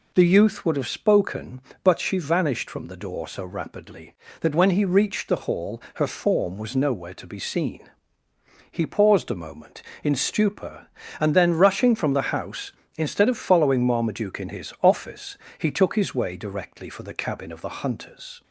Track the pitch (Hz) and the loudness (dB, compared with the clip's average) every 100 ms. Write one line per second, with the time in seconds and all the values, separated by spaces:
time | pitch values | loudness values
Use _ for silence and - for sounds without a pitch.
0 | _ - 175 196 214 - 165 143 123 - | _ 4 6 6 6 2 -2 -2 -4 -2
1 | - 208 202 151 143 127 - - 185 170 | 4 4 2 -6 -10 -14 -16 0 2 2
2 | - 190 143 175 160 117 - - - 92 | -2 -4 0 0 2 -2 -6 -10 -10 -10
3 | 98 87 80 - 92 95 82 92 - - | -6 -6 -6 -8 -8 -8 -8 -12 -14 -18
4 | 82 _ - - 165 147 190 180 196 185 | -18 _ -20 -4 -2 2 2 4 4 2
5 | 208 - - 165 - 95 87 113 - - | 2 -4 -4 -4 -2 -4 -4 -8 -14 -4
6 | 143 - 202 170 90 95 107 131 143 101 | -4 0 0 0 -2 -6 -4 0 0 -2
7 | 87 - 87 101 - 175 139 - - _ | -8 -14 -12 -10 -4 -2 -2 -6 -18 _
8 | _ _ _ _ _ _ _ - 160 - | _ _ _ _ _ _ _ -4 -2 4
9 | 214 196 - 98 80 76 - - - - | 4 4 2 -6 -6 -12 -16 -20 -20 -4
10 | 151 139 - - 214 - - 73 - - | 0 0 0 2 0 0 -12 -12 -20 -20
11 | - - 156 156 175 160 190 - 247 226 | -18 -2 2 4 4 6 4 6 2 4
12 | 156 135 - 139 90 113 - _ _ - | 2 0 0 -4 -6 -10 -14 _ _ -4
13 | 160 - 214 240 - 175 143 131 123 117 | -4 2 2 2 4 4 6 4 2 2
14 | 113 98 101 - 95 95 - - 180 - | 0 -2 -6 -4 -8 -8 -12 2 4 4
15 | - - - - - - 156 - 185 - | -6 -14 -16 -16 -20 -6 -4 2 2 2
16 | 180 127 98 90 104 95 - - 92 - | 0 -2 -2 -4 -6 -6 -8 -14 -14 -10
17 | 95 - - 107 - 80 98 - 135 110 | -10 -6 -6 -6 -10 -8 -10 -4 -4 -4
18 | - - - - _ | -10 -18 -18 -18 _